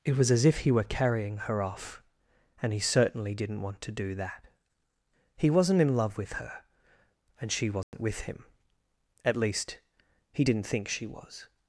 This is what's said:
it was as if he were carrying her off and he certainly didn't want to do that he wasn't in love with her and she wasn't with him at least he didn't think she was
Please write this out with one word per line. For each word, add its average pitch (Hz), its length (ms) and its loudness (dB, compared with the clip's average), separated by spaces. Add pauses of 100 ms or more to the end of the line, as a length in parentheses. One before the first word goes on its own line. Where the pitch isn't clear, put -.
it 135 140 0
was 127 140 4
as 120 140 6
if 156 140 6
he 143 120 2
were 113 120 4
carrying 110 540 0
her 107 240 -2
off - 400 -8 (600)
and 110 120 0
he 107 60 -2
certainly 107 560 2
didn't 104 260 -4
want 98 200 -8
to - 100 -10
do 98 240 -6
that 95 300 -10 (920)
he 151 140 2
wasn't 180 300 4
in 139 140 4
love 110 220 0
with 101 160 -8
her - 300 -10 (760)
and 110 120 -6
she 113 180 -2
wasn't 98 320 -6
with 110 200 -2
him - 240 -10 (800)
at 120 140 2
least 110 420 -2 (540)
he 147 100 0
didn't 110 240 2
think 104 220 -4
she - 180 -8
was - 440 -16 (180)